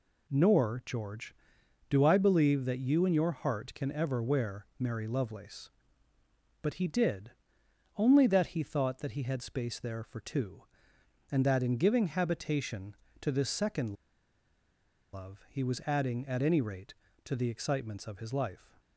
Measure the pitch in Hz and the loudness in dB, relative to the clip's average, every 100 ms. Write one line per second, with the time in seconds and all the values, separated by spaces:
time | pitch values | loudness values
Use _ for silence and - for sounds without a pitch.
0 | _ _ _ 139 180 185 110 123 - 120 | _ _ _ 4 6 6 4 -2 -6 -6
1 | 104 110 - _ _ _ _ _ _ 139 | -6 -10 -14 _ _ _ _ _ _ 4
2 | 143 196 196 175 147 143 127 127 131 156 | 6 6 6 6 4 4 0 -2 0 2
3 | 185 156 165 147 147 107 123 - 135 143 | 4 2 2 -2 -2 -2 -6 -6 -4 -2
4 | 156 127 117 143 110 98 - _ 123 113 | -2 -2 0 0 0 -6 -16 _ -4 -2
5 | 110 127 120 104 98 - - _ _ _ | -2 -2 -4 -6 -14 -18 -18 _ _ _
6 | _ _ _ _ _ _ 147 - 180 240 | _ _ _ _ _ _ -8 -4 -2 2
7 | 208 98 107 _ _ _ _ _ _ - | 0 0 -12 _ _ _ _ _ _ 0
8 | 226 285 254 190 165 165 143 147 131 131 | 6 8 8 4 2 -4 -4 -2 -2 -2
9 | 143 117 123 131 - 139 120 - 120 113 | -8 -6 -4 -6 -6 -6 -6 -6 -8 -8
10 | 113 113 - 147 101 90 - _ _ _ | -10 -12 -4 -4 -4 -8 -20 _ _ _
11 | _ _ _ 135 135 131 123 120 180 240 | _ _ _ 0 2 2 0 2 2 2
12 | 180 170 170 170 - 147 - 104 98 - | 0 -2 -2 -4 -2 -4 -4 -10 -12 -16
13 | _ - - 135 135 - 208 - 117 98 | _ -6 -2 -2 -2 -2 -4 -2 -4 -6
14 | _ _ _ _ _ _ _ _ _ _ | _ _ _ _ _ _ _ _ _ _
15 | _ 95 92 98 - 139 127 127 - 147 | _ -14 -14 -18 -10 -4 -2 -2 -2 -2
16 | 135 120 135 127 143 170 107 95 95 - | -2 -4 -4 0 2 2 0 -8 -14 -20
17 | _ _ - 131 120 113 - 139 113 101 | _ _ -8 -2 -2 -4 -4 -4 -4 -10
18 | - 98 110 135 117 87 _ _ _ | -12 -12 -6 -4 -4 -8 _ _ _